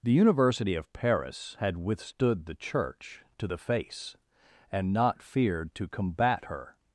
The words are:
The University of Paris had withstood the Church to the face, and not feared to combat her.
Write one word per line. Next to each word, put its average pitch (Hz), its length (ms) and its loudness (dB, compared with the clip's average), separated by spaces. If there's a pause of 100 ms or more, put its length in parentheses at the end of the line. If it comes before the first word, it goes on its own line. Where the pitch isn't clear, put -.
The 117 80 2
University 131 600 6
of 80 200 -4
Paris 92 640 -2
had 98 180 -2
withstood 98 680 -2
the 82 100 -10
Church - 720 -8 (120)
to 104 120 -6
the 87 100 -4
face, - 580 -6 (540)
and 98 240 0
not 120 280 2
feared 87 520 -2
to 92 140 -6
combat 95 580 -2
her. 69 320 -12 (180)